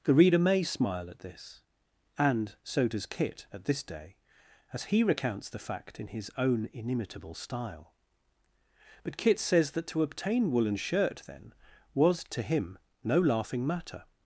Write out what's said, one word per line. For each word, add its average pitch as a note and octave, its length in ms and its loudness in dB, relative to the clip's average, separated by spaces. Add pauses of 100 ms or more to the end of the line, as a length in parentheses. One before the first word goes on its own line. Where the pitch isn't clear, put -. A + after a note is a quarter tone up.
The C#3+ 100 4
reader E3+ 260 8
may F#3 240 4
smile F2+ 460 -2
at F#2 100 -16
this; - 420 -16 (560)
and, A#2+ 460 2
so C3 240 0
does A2 180 -4
Kit - 480 -6
at F#2+ 120 -14
this C#3 180 -2
day, D#2+ 320 -12 (580)
as - 120 -8
he A3 180 2
recounts C3 460 -2
the - 100 -12
fact - 400 -10
in A2 80 -8
his G#2+ 300 -8
own B2 360 0
inimitable A2 600 -6
style. G2+ 580 -10 (1080)
But E3 140 -8
Kit A3+ 220 4
says E3 320 2
that E3 160 -6
to D#3+ 140 -2
obtain G3 500 0
woollen A2+ 240 4
shirt - 520 -2
then, C#2 260 -16 (400)
was, E3+ 320 4
to - 160 -6
him, G2 380 -2 (240)
no B2 160 4
laughing B2 460 0
matter. E3 400 -6 (200)